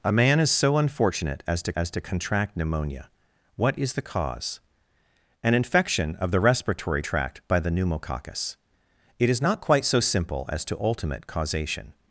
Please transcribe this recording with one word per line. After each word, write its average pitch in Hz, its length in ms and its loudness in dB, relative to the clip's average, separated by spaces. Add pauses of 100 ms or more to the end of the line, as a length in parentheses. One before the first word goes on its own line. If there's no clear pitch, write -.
A 101 80 2
man 127 280 4
is 156 100 4
so 143 280 4
unfortunate 101 680 0
as 85 160 0
to - 120 -4
as 85 160 -2
to - 120 -4
contract 101 540 -2
pneumonia. 78 540 -4 (480)
What 123 220 0
is 135 140 -2
the 135 100 -4
cause? - 560 -4 (840)
An 117 120 4
infection 120 680 2
of 92 100 0
the 95 80 4
respiratory 95 640 2
tract 71 480 -4
by 90 140 2
the 82 100 -2
pneumococcus. 82 880 -4 (600)
It 120 100 4
is 120 120 0
not 185 200 0
quite 139 240 4
so 123 160 4
simple 76 480 0
as 82 160 -4
to - 160 -4
ultimate 95 460 -2
causation. 78 680 -4 (180)